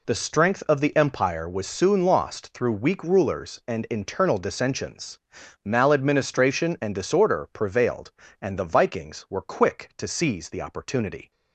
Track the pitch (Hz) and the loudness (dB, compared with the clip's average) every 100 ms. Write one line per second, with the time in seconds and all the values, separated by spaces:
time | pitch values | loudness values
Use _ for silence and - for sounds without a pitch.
0 | - 113 - 151 175 196 - 143 147 - | -4 -4 0 2 2 2 0 2 4 4
1 | 147 - 95 82 82 95 92 - 180 202 | 2 2 -2 -2 -4 -6 -6 0 2 4
2 | 180 147 69 - - - 123 104 131 196 | 4 2 0 -10 -16 -4 -2 0 0 -2
3 | 160 190 131 76 - - - 113 113 113 | 2 4 4 -2 -8 -14 -6 -6 -4 -6
4 | 98 - 185 107 95 - 127 131 78 53 | -6 0 2 2 -2 -2 -2 -2 -8 -10
5 | - - _ - - _ 101 117 139 147 | -18 -18 _ -20 -20 _ -2 4 4 4
6 | 139 143 123 - 131 131 170 170 110 98 | 4 2 2 2 2 2 -2 -2 -4 -4
7 | 92 156 214 85 71 - 104 107 113 65 | 0 2 4 2 -4 -6 -2 2 2 0
8 | - _ - _ 104 95 87 135 190 95 | -12 _ -20 _ -6 -4 2 2 2 -2
9 | 76 - - 95 - - 220 - - - | -12 -16 -8 -8 -8 0 0 0 -20 -10
10 | - - 165 92 76 90 73 82 - 127 | -8 -2 -2 -2 -8 -8 -8 -10 -4 -4
11 | 98 76 - _ _ | -4 -8 -16 _ _